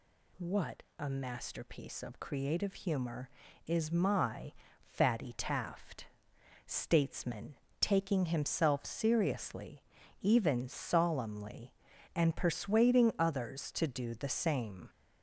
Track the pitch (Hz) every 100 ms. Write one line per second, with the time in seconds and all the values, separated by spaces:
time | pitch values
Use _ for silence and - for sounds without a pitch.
0 | _ _ _ - 170 196 123 - - -
1 | 147 135 127 123 - - 120 - - -
2 | - - - 139 139 170 196 - - 143
3 | 123 120 127 - - - - 170 156 170
4 | 190 202 120 113 135 - - - _ -
5 | 135 117 131 - - 139 98 - - -
6 | - _ _ _ - - - - - 160
7 | 139 - - 113 151 - _ _ - 196
8 | 190 190 170 160 147 - 156 143 - -
9 | 220 233 175 117 - - - 147 _ -
10 | - - 196 233 185 123 131 - - 170
11 | 170 151 110 104 104 143 135 _ _ -
12 | - - 165 - 175 - - 220 247 247
13 | 233 - 165 135 120 135 - - 151 127
14 | 117 117 135 - 165 143 113 95 - _
15 | _ _